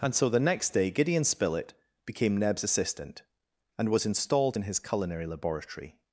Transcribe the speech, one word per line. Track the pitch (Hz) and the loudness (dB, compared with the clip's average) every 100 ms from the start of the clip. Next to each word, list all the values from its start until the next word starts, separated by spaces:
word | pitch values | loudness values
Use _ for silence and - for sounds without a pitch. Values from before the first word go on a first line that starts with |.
And | 139 | 0
so | 113 131 | 2 4
the | 117 | 4
next | 147 185 - | 2 0 0
day | - 95 | 2 2
Gideon | 92 147 170 | 2 2 2
Spilett | 147 - 92 80 - - _ _ - | 0 2 0 0 -4 -16 _ _ -12
became | - 110 | 0 2
Neb's | 101 104 104 | 4 2 0
assistant | 104 - 92 - 73 - _ _ _ _ _ - | 0 0 -2 -4 -10 -14 _ _ _ _ _ -4
and | 113 | 2
was | 110 | 2
installed | 110 101 - 143 135 | 2 -2 0 2 2
in | 113 | -2
his | 101 95 | -4 -6
culinary | - 107 90 82 82 | -2 -2 -2 -4 -6
laboratory. | 80 85 78 - - 73 _ _ | -4 -4 -4 -6 -12 -14 _ _